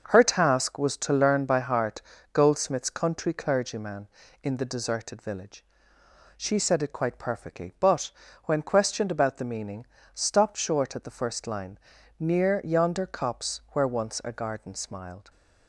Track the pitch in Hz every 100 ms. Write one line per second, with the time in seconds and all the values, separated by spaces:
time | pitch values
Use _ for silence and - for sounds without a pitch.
0 | - 220 233 - 160 131 - - 143 -
1 | - 139 139 139 135 131 123 120 110 -
2 | - - _ - 147 147 - 131 - -
3 | 165 160 120 - - 135 120 113 107 101
4 | 101 _ - _ 143 127 127 127 113 113
5 | - - - 98 98 - _ _ _ _
6 | _ - - _ - 208 - 165 147 -
7 | 127 - - 117 - - 90 _ 190 165
8 | - _ - - - 156 - 196 202 -
9 | 202 156 139 - 123 113 104 104 - _
10 | - - - 202 208 - - 151 131 120
11 | - - 120 - - 104 95 101 _ -
12 | - _ 160 175 190 202 165 165 170 175
13 | 185 - 127 - - - _ 147 135 120
14 | 110 - 120 117 113 110 - 95 - 95
15 | 90 92 - _ _ _